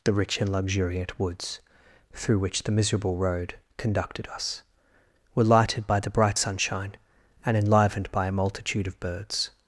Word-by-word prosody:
The 110 - +3
rich 100 -1 0
and 100 -2 +1
luxuriant 95 -1 -2
woods 90 -2 -4 0.5
through 110 - +1
which 95 +1 -1
the - - -2
miserable 105 -3 +1
road 90 -1 -2 0.2
conducted 100 -5 -3
us - - -5 0.7
were 120 - +5
lighted 115 0 +5
by 100 0 +2
the 100 - -5
bright 105 0 +3
sunshine 100 0 0 0.5
and 115 -3 +3
enlivened 105 -2 +4
by 95 -2 0
a - - -2
multitude 95 +1 -2
of 95 0 -9
birds. 90 +4 -3
100 Hz, 155 wpm, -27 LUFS, 95-105 Hz, 0.7 s, were